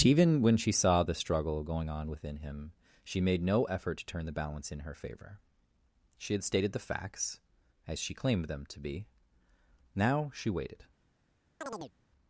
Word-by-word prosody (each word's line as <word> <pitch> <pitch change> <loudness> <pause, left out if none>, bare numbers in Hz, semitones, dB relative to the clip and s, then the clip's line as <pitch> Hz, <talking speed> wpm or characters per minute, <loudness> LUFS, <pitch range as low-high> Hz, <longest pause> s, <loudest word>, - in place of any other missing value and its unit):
Even 155 +3 +8
when 115 0 +7
she 110 0 +2
saw 90 -4 +6
the - - -1
struggle 80 -2 -1
going 80 0 -3
on 75 0 -5
within 75 -1 -8
him 75 0 -11 0.3
she 95 - -2
made 90 -1 +3
no 105 +8 +4
effort 95 -1 -4
to - - -8
turn 85 - -6
the 80 - -6
balance 75 -1 -6
in 75 - -8
her 70 0 -11
favor. 100 +1 -13 0.8
She - - -4
had 100 -2 -1
stated 100 +1 +2
the - - -4
facts, - - -4 0.5
as - - -5
she - - -3
claimed 110 -12 0
them 70 -2 -7
to - - -13
be. 75 +9 -8 0.9
Now 140 +8 +2
she 115 - -4
waited. 90 -6 -5
85 Hz, 170 wpm, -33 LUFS, 75-105 Hz, 0.9 s, Even